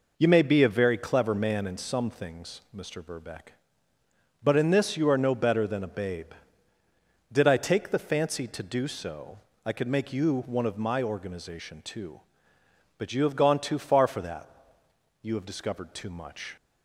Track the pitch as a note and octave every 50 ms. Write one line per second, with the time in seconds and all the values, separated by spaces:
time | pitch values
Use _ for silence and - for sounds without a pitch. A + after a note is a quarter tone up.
0 | _ _ _ _ D3+ E3 F3 E3+ D3+ C3+ D3 D3 C3+ A#2+ F#2+ A#2+ A#2+ B2 A#2+ A#2
1 | - - - C3 A#2 A2+ G#2+ G2+ G#2+ A2 G#2+ G#2 G2 F#2+ F#2 F#2+ - - - B2
2 | A#2+ A2 - - G2+ E2+ E2 E2+ F2 - - - _ _ - G2 F#2 - - F#2
3 | E2+ F2+ F2 E2 D#2+ E2+ D#2+ D#2+ _ - _ _ _ _ _ _ _ _ _ _
4 | _ _ _ _ _ _ _ _ - D3+ C#3+ D3 D3+ D#3+ F3+ G#3 G3+ - - D#3+
5 | D#3 D3 C#3 C3 C3 C3+ C3 A2+ A#2+ A#2+ A2+ A2+ G#2+ G2 G#2+ G2 G2 F2 - G#2
6 | G2+ G2 F2+ E2 D#2+ - - - _ _ _ _ _ _ _ _ _ _ _ _
7 | _ _ _ _ _ _ G#2+ C3+ C#3+ D3 C3+ B2 - - F3 G#3 - - - D#3+
8 | - - D#3 D3+ D#3+ D#3 - - C3 A2 - - G#2 F2 A2 B2 B2+ - - -
9 | - F2+ D#2 D2+ C#2 - - G#2 _ _ _ _ _ A2 G#2+ - C3 A#2+ C3+ C#3
10 | C3 - C3 C3 D3+ E3 C#3 B2+ B2+ C3 A#2+ B2 A#2+ A2+ F#2 G#2 A2 A2+ B2 C3+
11 | B2+ A2 G#2+ G2 F#2 F#2+ F2+ F2 E2 - E2+ E2 - - E2 D#2 _ - - A#2
12 | G2 E2 C#2+ - _ _ _ _ _ _ _ _ _ _ _ _ _ _ _ _
13 | A2+ - A2+ C3 D3 D3 C3+ C#3+ C#3+ C#3+ D3 C#3 - - D#3 C#3+ - - C#3+ C3+
14 | C3 B2 - G#2 F2 E2+ E2 D2+ - - _ _ _ _ _ _ _ _ _ _
15 | _ _ _ _ - A2 A2 G#2+ F2+ G2 G2 - - A2 G2 - F#2 E2 _ -
16 | - G2+ F2 E2+ D#2 C#2+ - - - - - _ _ _ _ _